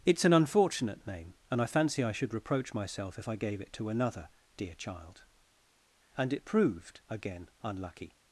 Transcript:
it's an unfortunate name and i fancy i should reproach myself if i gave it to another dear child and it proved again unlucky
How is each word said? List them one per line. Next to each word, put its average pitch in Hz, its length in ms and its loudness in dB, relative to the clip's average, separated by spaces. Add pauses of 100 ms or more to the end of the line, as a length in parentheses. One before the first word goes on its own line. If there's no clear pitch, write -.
it's 180 220 4
an 175 80 8
unfortunate 160 720 4
name 87 300 -10 (160)
and 120 100 2
i 117 60 2
fancy 156 360 2
i 113 80 0
should 110 220 -4
reproach 131 400 -2
myself 98 460 -6
if - 80 -10
i 113 80 -4
gave 104 260 -4
it - 120 -14
to 110 160 -6
another 113 400 -2 (280)
dear 90 160 -6
child 87 520 -12 (920)
and 131 140 0
it - 140 -4
proved 160 640 0
again 95 400 -8 (140)
unlucky 95 540 -10 (140)